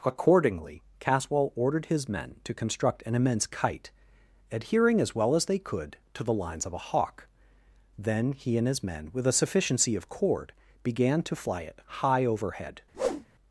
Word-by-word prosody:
Accordingly 110 - +3 0.2
Caswall 135 +1 +2
ordered 140 +6 0
his 155 -8 -1
men 65 -12 -6
to - - -6
construct 110 0 -1
an 115 +1 -2
immense 120 -3 +2
kite, - - -3 0.6
adhering 225 - +4
as 165 - 0
well 115 +7 +3
as 165 0 +3
they 195 +1 0
could 75 - -8 0.2
to - - -7
the 120 - +1
lines 85 -7 -4
of - - -9
a - - -6
hawk. - - -2 0.7
Then 110 +5 0
he 135 -4 -2
and 115 +1 +2
his 135 -2 -1
men, 75 -5 -7
with 130 0 -1
a - - +6
sufficiency 130 - +4
of 90 -5 -7
cord, - - -1 0.3
began 125 +6 +2
to 165 - -4
fly 90 - -4
it 80 - -14
high 130 -1 +2
overhead. 110 -2 -4
125 Hz, 170 wpm, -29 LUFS, 110-140 Hz, 0.7 s, a